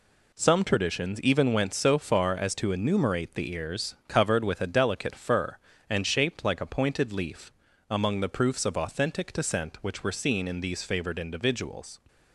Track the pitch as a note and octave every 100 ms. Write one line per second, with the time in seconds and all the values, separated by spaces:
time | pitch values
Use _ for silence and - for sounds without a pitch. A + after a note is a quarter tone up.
0 | _ _ _ - - E3+ F#3+ A2+ F2 -
1 | F2+ G2+ B2+ C#3 C3 A2 G2 - C3+ C#3+
2 | - G#2+ F#2 F#2 G2 - G#2 F#2 A2+ G3+
3 | B2+ F2 E2 - - F2 D#2 F#2 - -
4 | - A#2+ G#2 A2+ G#2+ F2+ F2+ B2+ B2+ F#2+
5 | - - - A2+ E2 - _ _ _ G#2
6 | F#2+ - D3+ - A2 F2+ E2+ - C#3 C#3
7 | B2+ G2 E2 - - _ _ _ _ G#2
8 | G#2 G2+ F#2+ - B2+ B2+ G#2+ E2+ D#2+ -
9 | D3 - F3 - D3 F#2+ D#2+ - G2+ -
10 | G2 - D3+ G2+ F#2 F2+ F2+ F2 - F#2+
11 | F2 E2+ E2 E2 B2 A#2+ G2 - - -
12 | _ _ _